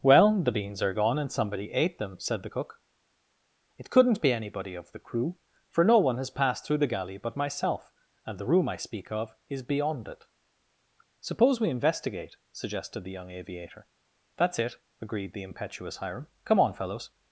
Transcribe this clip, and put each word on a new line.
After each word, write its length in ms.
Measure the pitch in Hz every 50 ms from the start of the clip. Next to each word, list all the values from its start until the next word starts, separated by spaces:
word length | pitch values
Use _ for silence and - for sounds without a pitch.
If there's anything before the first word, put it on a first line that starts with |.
| -
"Well, 380 | 135 135 156 202 214 214 202
the 100 | 151 123
beans 300 | 107 107 98 101 101 98
are 140 | 107 98 95
gone 240 | 104 104 113 131 151
and 120 | 147 131
somebody 400 | - - 110 101 101 98 104 107
ate 280 | - 127 151 185 - -
them," 200 | 107 95 98 -
said 220 | - - 117 101
the 80 | 95
cook. 340 | 107 - 127 - - - _ _ _ _ _ _ _ _ _ _ _ _ _ _ _ _ _ _ _ _
"It 120 | - - -
couldn't 320 | - 254 254 247 220 -
be 120 | - 135
anybody 420 | 120 113 110 101 - 101 92 95 90
of 160 | 87 85 -
the 80 | - -
crew, 380 | _ - - 117 123 143 - _ _ _ _ _ _
for 160 | _ _ - 170
no 160 | 202 240 220
one 180 | 170 131 117
has 140 | 123 135 131
passed 340 | _ 135 139 131 113 - -
through 140 | - 151 147
the 80 | 147
galley 300 | 123 113 98 92 92 95
but 200 | 98 - 117 -
myself, 560 | 139 143 139 - - - 180 143 - - _ _ _ _ _ _ _ _
and 140 | 110 104 92
the 60 | 98
room 240 | 110 160 185 160 113
I 80 | 92
speak 340 | 85 - - - 101 - -
of 240 | 110 107 113 110 _ _ _ _
is 120 | 143 135
beyond 460 | 123 - 143 139 143 156 156 127 98
it." 180 | - 73 _ - _ _ _ _ _ _ _ _ _ _ _ _ _ _ _ _ _ _ _
"Suppose 400 | - - 160 - 233 277 262 -
we 100 | 233 175
investigate?" 680 | 131 120 123 151 156 - - 131 104 90 82 - - _ _ _ _
suggested 500 | - - 104 104 98 95 - - 110 92
the 80 | 95
young 180 | 95 92 90 90
aviator. 580 | 90 92 87 - 90 87 87 82 - - - _ _ _ _ _ _ _ _ _ _
"That's 200 | - 170 180 -
it," 200 | - 113 120 - _ _ _ _ _
agreed 320 | 113 104 110 104 98 92 -
the 100 | 101 95
impetuous 540 | 95 - - 107 95 - - 92 87 -
Hiram. 300 | - 98 92 90 113 147 _ _ _ _
"Come 160 | - 214 208
on, 120 | 147 107 -
fellows." 360 | - 113 92 98 117 - - _ _ _ _